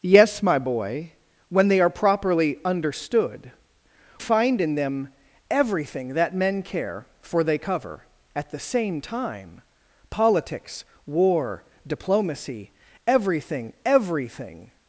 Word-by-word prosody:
Yes, 210 +3 +8
my 180 -7 +4
boy, 130 +4 -4 0.4
when 190 +2 +5
they 195 -1 +5
are 175 -1 +6
properly 185 -7 +2
understood, 185 - -1 0.7
find 235 0 +2
in 155 -3 0
them 135 -1 -3 0.4
everything 170 - -1
that 170 +6 0
men 190 +1 0
care 185 -2 -6
for 170 -1 0
they 155 -2 +1
cover, 190 +3 -6 0.3
at - - -6
the - - -8
same 210 - -2
time, 135 - -8 0.5
politics, 220 -7 0 0.2
war, 170 +2 +1 0.2
diplomacy, 150 - -3 0.4
everything, 165 - 0
everything! 170 - 0
175 Hz, 110 wpm, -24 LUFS, 145-205 Hz, 0.7 s, Yes